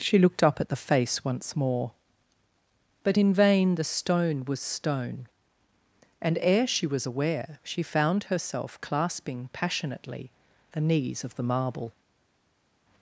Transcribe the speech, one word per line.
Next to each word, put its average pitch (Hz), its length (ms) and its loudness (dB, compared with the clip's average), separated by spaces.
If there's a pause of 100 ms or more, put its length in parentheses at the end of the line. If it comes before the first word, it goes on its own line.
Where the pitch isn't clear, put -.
She - 160 4
looked 180 240 6
up 156 180 4
at - 100 -4
the 143 60 -2
face - 480 0
once - 320 -4
more: 127 360 0 (1120)
but 196 160 2
in 202 160 6
vain 190 420 4
the 160 80 -2
stone 165 640 -2
was 135 160 -4
stone; 123 680 -6 (920)
and 165 200 0
ere 208 260 4
she - 200 -2
was 135 200 -2
aware, 139 580 -4
she - 180 -6
found 160 440 0
herself 131 540 -6
clasping 139 760 -6
passionately 131 800 -6 (420)
the 160 80 -2
knees 151 420 0
of 127 120 -10
the 127 80 -6
marble. 123 500 -2 (1080)